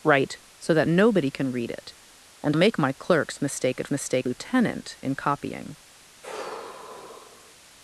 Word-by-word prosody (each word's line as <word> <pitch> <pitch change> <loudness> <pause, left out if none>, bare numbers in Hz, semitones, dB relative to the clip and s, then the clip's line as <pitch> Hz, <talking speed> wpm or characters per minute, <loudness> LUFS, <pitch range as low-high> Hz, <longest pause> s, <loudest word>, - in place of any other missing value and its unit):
Write' 145 -3 +4 0.2
'so 170 - +1
that 155 -2 +4
nobody 175 - +5
can 135 -2 -3
read 120 -2 -4
it, - - -11 0.5
and 150 +1 +1
Make 190 +8 +5
my 130 - +2
clerks 135 - 0
mistake 140 -2 -1
it - - -5
mistake 130 -2 -1
'lieutenant' 205 - -1
in 135 - -2
copying. 145 0 -4
145 Hz, 130 wpm, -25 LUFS, 135-170 Hz, 0.5 s, nobody